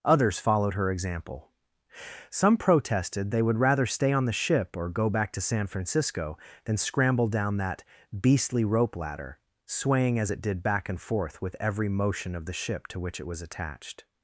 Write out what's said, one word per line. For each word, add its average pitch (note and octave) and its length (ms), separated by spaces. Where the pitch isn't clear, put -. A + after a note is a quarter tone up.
Others C3 360
followed G#2 340
her F#2+ 180
example. F2 580
Some G#3+ 280
protested G2+ 760
they A2+ 120
would A2+ 140
rather C3 280
stay C#3 280
on C3+ 120
the A#2+ 60
ship - 460
or F2 120
go A2 200
back G#2+ 240
to - 80
San G#2 260
Francisco F2+ 720
than G#2+ 120
scramble B2+ 500
down G#2 300
that F#2+ 260
"beastly B2+ 460
rope A2 320
ladder" D2 440
swaying B2+ 540
as G#2 120
it - 120
did F#2+ 220
back G2+ 240
and F2+ 140
forth G2 400
with F#2 180
every G#2 300
motion G2 440
of E2 120
the F2+ 80
ship - 340
to F#2 120
which F2 200
it D2 80
was E2+ 140
attached. - 640